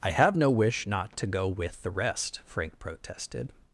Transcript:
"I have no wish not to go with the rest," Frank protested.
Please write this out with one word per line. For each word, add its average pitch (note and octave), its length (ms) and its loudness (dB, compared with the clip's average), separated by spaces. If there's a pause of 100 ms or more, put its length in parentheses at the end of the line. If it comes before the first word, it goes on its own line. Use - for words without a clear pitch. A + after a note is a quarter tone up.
"I G2 60 2
have D3+ 260 6
no D3+ 160 4
wish A2+ 360 2
not G2+ 320 -2
to - 80 -2
go F#2+ 200 0
with F#2+ 360 -4
the A2 80 -4
rest," F#2+ 560 -4
Frank - 320 -6
protested. - 760 -10 (220)